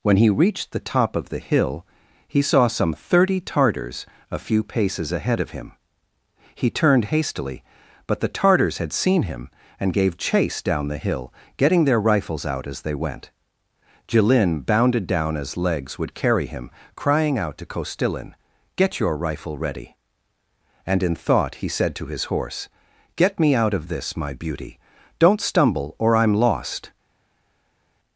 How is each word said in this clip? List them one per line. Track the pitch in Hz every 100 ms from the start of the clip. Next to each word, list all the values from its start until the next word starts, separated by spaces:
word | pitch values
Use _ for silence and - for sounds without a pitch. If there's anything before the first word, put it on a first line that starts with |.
When | 107 98
he | 113
reached | 101 190 - -
the | 110
top | - 131 117
of | 85 -
the | 71
hill | - 147 78 76 - _ _ _ _
he | 139
saw | 139 143 123
some | - 87
thirty | 78 - 175 185 190
Tartars | - 151 131 - 60 - - - _
a | 90
few | - 110
paces | 107 120 101 - 76
ahead | 85 95 110
of | 78
him. | 69 58 _ _ _ _ _ _ _ _
He | - 123
turned | - 156 131
hastily, | 104 156 151 - 67 64 _ _ _ _ -
but | 110
the | 107
Tartars | - 196 180 92 -
had | 80
seen | - 185 190
him | 95 62 65 _ _ _
and | 95
gave | 92 95 85
chase | - 208 101 -
down | - 78 73
the | 73
hill, | 101 71 64 _ - -
getting | 147 180
their | 143 117
rifles | 104 107 - 78
out | 78 67 71
as | 67
they | 78
went. | 73 78 57 - _ _ _ _ _ _ _ -
Jilin | 117 104 127 92 78
bounded | 67 107 127 120 87
down | 90 78 78
as | 69 -
legs | 90 78 67 -
would | 80
carry | - 123 110 69
him, | 65 62 - -
crying | - 143 147 156 127
out | 82 -
to |
Kostilin, | - 87 78 - 120 73 53 - _ _ _ -
"Get | 185 -
your | 101 76
rifle | 80 76 82 73
ready!" | 76 67 57 _ _ _ _ _ _ _ _ _
And | - 95
in | 90
thought | 85 - 117 71
he | - 90
said | - 87 73
to | 73
his | 71
horse, | - 85 60 - - _ _ _ _
"Get | - 185 -
me | 156
out | 127 110
of | 95 80
this, | 78 -
my | - 73
beauty; | 67 82 73 58 - _ _ _ _
don't | 165 208
stumble, | - 185 135 76 71 -
or | 113
I'm | 113 110
lost. | 104 120 71 60 - - _ _ _ _ _ _ _ _ _ _ _ _